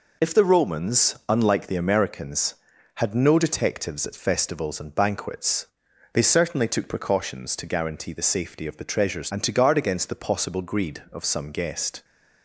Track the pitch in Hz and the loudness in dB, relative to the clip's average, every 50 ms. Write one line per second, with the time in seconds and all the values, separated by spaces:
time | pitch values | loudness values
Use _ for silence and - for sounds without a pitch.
0 | _ _ _ _ 160 160 - 220 202 180 185 180 147 98 80 76 85 101 123 123 | _ _ _ _ -2 4 4 4 6 6 6 6 6 2 0 -2 -2 0 0 2
1 | - - - - _ - 110 120 113 104 101 87 - - 95 90 85 92 101 107 | 2 0 -2 -6 _ 0 2 4 6 4 4 2 0 -2 -2 0 2 4 4 4
2 | 101 90 - - 76 69 73 - - - - _ _ _ _ _ _ _ _ - | 4 2 -2 -10 -10 -6 -4 -4 -4 -4 -6 _ _ _ _ _ _ _ _ -2
3 | 123 101 104 120 131 147 156 165 160 151 - - 120 101 - - - 87 76 73 | -2 0 0 2 4 6 6 4 2 0 0 0 0 -2 -2 -2 -8 -8 -6 -6
4 | - - - - - 98 90 - - - 87 76 80 76 76 - - 76 - - | -8 -8 -8 -4 -2 0 0 0 -2 -4 -4 -6 -4 -6 -4 -8 -10 -6 0 0
5 | 101 104 101 - - - - - - - - - - _ _ _ _ _ _ _ | 0 0 0 -4 -8 -10 -10 -4 -4 -2 -2 -2 -6 _ _ _ _ _ _ _
6 | _ _ _ 120 120 - - 165 170 165 - 139 117 110 - - 98 - - 101 | _ _ _ 2 4 6 4 4 4 2 2 0 0 0 0 -4 -2 -4 -6 -6
7 | - - 98 95 - - - 64 64 64 - - - 82 87 85 82 80 78 76 | 0 0 0 0 0 -4 -10 -10 -8 -8 -8 -8 -4 -4 -2 -2 -2 -2 -4 -6
8 | - 92 80 - - - - 95 85 - - - 80 76 - - - - - 110 | -10 -10 -6 -4 -2 0 0 -2 -4 -4 -8 -8 -8 -8 -8 -8 -10 -4 0 0
9 | 104 95 - 85 71 - 101 104 - - 104 123 127 139 156 147 139 101 92 87 | 0 0 0 -6 -6 -6 -4 -2 -4 0 2 4 4 4 4 2 2 0 -2 -2
10 | - - - _ - - 101 - - 90 85 92 90 - - 104 95 78 69 - | -2 -4 -6 _ -2 -2 -2 -2 -2 -4 -4 -6 -4 -2 -2 -2 -2 -2 -6 -10
11 | - - - 85 - - - 82 71 76 76 87 87 78 71 - - - - - | -16 -14 -12 -6 -4 -4 -4 -4 -6 -6 -4 -4 -4 -4 -4 -4 -6 -6 -6 -10
12 | _ _ _ _ _ _ _ _ | _ _ _ _ _ _ _ _